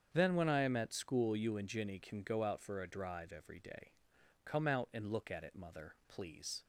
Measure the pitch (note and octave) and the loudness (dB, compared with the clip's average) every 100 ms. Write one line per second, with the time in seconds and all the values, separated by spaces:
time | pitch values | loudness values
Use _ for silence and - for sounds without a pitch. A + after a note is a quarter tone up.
0 | _ D3+ F#3 F3 D#3+ C#3+ C3+ B2 A2 - | _ 4 4 6 4 6 4 4 0 -4
1 | - B2+ A2+ G#2+ A2 G#2 G2+ A2+ G#2 F#2+ | 2 4 4 4 2 0 -2 -2 -2 -6
2 | - G#2+ G2 A2 G#2+ G2 - G2 F2+ G2 | -8 -8 -2 2 2 0 -4 -4 -4 -4
3 | F#2 F2 E2+ D#2+ - E2 - - - _ | -4 -6 -8 -12 -12 -14 -12 -12 -14 _
4 | _ _ - _ - D3+ D#3 C3 A#2+ A2+ | _ _ -20 _ -2 0 2 2 0 -4
5 | G#2 A2 - E2+ D#2+ - F2 D#2+ D#2 - | -2 -2 -2 -8 -8 -12 -12 -10 -12 -16
6 | _ - F2 D2+ - - | _ -8 -8 -8 -8 -8